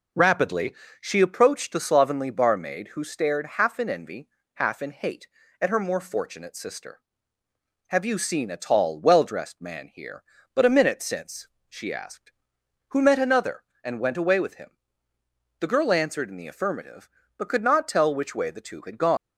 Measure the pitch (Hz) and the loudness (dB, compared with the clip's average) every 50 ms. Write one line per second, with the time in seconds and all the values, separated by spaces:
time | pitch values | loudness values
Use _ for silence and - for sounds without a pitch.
0 | _ _ _ 143 170 185 180 180 135 - 92 85 87 131 - - - - - _ | _ _ _ 4 4 4 4 2 0 0 0 -4 -4 -4 -8 -12 -20 -20 -20 _
1 | - - - 202 185 180 - - 240 269 285 - - - - - - - 156 143 | -10 -2 2 2 2 2 6 6 6 6 6 0 -8 -8 -6 -6 -2 4 6 6
2 | 139 131 143 139 135 135 110 107 123 117 107 95 82 71 71 82 104 - - 151 | 6 4 2 -4 -6 -4 0 2 4 4 2 2 -2 -10 -10 -10 -12 -12 -10 -10
3 | 147 - - - 165 147 147 147 147 151 - - 208 233 - - 240 190 104 85 | -10 -10 -6 -4 -2 -2 -2 -4 -6 -8 -2 -2 -2 -2 -2 -4 -6 -4 -6 -8
4 | 85 78 85 120 151 _ _ _ _ _ _ - 139 110 110 - 143 143 143 _ | -8 -12 -14 -14 -14 _ _ _ _ _ _ -2 -2 -2 -2 -4 -8 -10 -8 _
5 | - 165 - - - _ _ _ _ _ _ _ 180 180 214 220 196 180 180 185 | -6 -6 -6 -8 -18 _ _ _ _ _ _ _ -2 -2 0 -2 -2 -2 -2 -4
6 | 180 - - 107 90 - - 82 85 87 - - - 98 - - _ - - _ | -4 -4 -4 -4 -4 -4 -10 -16 -16 -14 -14 -12 -12 -12 -12 -12 _ -18 -20 _
7 | _ _ _ _ _ _ _ _ _ _ _ _ _ _ _ _ _ _ 185 185 | _ _ _ _ _ _ _ _ _ _ _ _ _ _ _ _ _ _ -4 -2
8 | 180 233 226 180 - - 180 156 123 98 87 - - - 123 107 92 80 80 78 | -2 -2 -4 -4 -4 -2 -2 -2 -2 -4 -8 -10 0 2 4 4 4 2 -2 2
9 | 85 151 175 165 123 95 107 92 78 - - _ 87 87 85 76 67 - _ - | 6 6 6 6 6 2 -4 -6 -6 -8 -14 _ -12 -10 -10 -12 -12 -14 _ -16
10 | 76 58 - - _ _ _ _ _ _ _ - 233 247 254 277 240 139 107 - | -14 -14 -14 -16 _ _ _ _ _ _ _ 2 2 4 6 4 4 4 0 -2
11 | - - 104 82 - - - - - _ _ _ _ _ - - 117 95 76 60 | -6 -8 -8 -8 -8 -14 -18 -18 -18 _ _ _ _ _ -14 -10 -8 -8 -8 -8
12 | 50 50 - _ _ _ _ _ _ _ _ _ _ _ _ _ _ _ - 269 | -10 -14 -20 _ _ _ _ _ _ _ _ _ _ _ _ _ _ _ 0 4
13 | 269 277 277 262 262 254 262 254 - - - - _ _ _ _ _ 123 120 113 | 6 6 4 4 2 2 2 2 2 0 -8 -8 _ _ _ _ _ -8 -6 -2
14 | 120 127 123 175 170 175 190 196 156 107 - - - _ _ _ _ _ _ _ | -2 -2 -2 0 2 2 2 2 0 -4 -8 -14 -20 _ _ _ _ _ _ _
15 | _ _ _ _ _ _ _ _ _ _ _ _ 170 160 220 285 330 254 185 165 | _ _ _ _ _ _ _ _ _ _ _ _ -4 0 0 0 2 2 2 2
16 | 156 147 - 151 131 98 98 90 85 78 - _ 185 202 165 101 76 65 60 82 | 0 -2 -4 -8 -8 -8 -8 -12 -14 -14 -8 _ -4 -4 -4 -6 -10 -14 -20 -20
17 | - _ _ _ _ _ _ - 214 - - 226 208 247 277 311 302 - - 175 | -20 _ _ _ _ _ _ -12 -6 -4 -4 0 2 2 2 2 0 0 2 4
18 | 156 156 185 143 139 - - 110 87 80 80 - _ - - 76 - 92 107 - | 4 4 2 -2 -4 -4 -4 -4 -4 -4 -4 -10 _ -14 -14 -12 -12 -14 -6 -2
19 | 160 170 156 - _ _ _ | 0 0 0 0 _ _ _